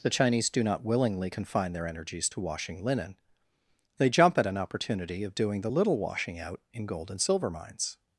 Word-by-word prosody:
The - - +2
Chinese 120 -4 +4
do 125 +1 +1
not 105 -2 0
willingly 110 -5 +1
confine 95 -2 -3
their 85 -1 -5
energies 85 +1 -3
to - - -9
washing 95 - -6
linen. 120 -7 -2 0.8
They 130 - +4
jump 170 +8 +8
at - - +4
an 95 0 -2
opportunity 95 -1 -4
of 100 -2 -7
doing 105 -2 -1
the - - -3
little - - +3
washing 85 - -4
out 85 +3 -9
in 110 -3 -8
gold 90 -3 -8
and 95 -1 -8
silver 190 - +3
mines. 80 -4 -5
100 Hz, 200 wpm, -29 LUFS, 90-115 Hz, 0.8 s, jump